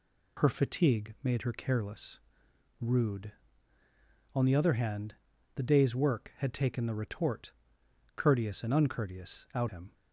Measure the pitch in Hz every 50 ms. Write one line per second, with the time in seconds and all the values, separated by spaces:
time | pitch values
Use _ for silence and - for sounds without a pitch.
0 | _ _ _ _ _ _ _ - - 135 - - 139 - - - 180 147 120 107
1 | 104 117 113 - - 131 123 113 - 123 113 - - - 131 120 104 101 104 -
2 | - - - - _ _ _ _ _ _ _ _ _ _ _ _ 117 113 123 123
3 | 117 107 101 98 95 104 - _ _ _ _ _ _ _ _ _ _ _ _ _
4 | _ _ _ _ _ _ _ 135 131 131 135 143 151 180 127 113 120 110 104 104
5 | 104 107 - _ _ _ _ _ _ _ _ - 127 120 147 143 139 123 117 127
6 | 143 147 120 104 _ - - - - 104 - - 147 127 - 127 117 117 110 107
7 | 107 - - - 175 143 110 - - - _ _ _ _ _ _ _ _ _ _
8 | _ _ _ - - 151 139 123 113 107 95 - - 113 131 156 151 135 - -
9 | 110 90 92 92 90 - - - - _ - 123 120 110 95 87 90 104 _ _
10 | _ _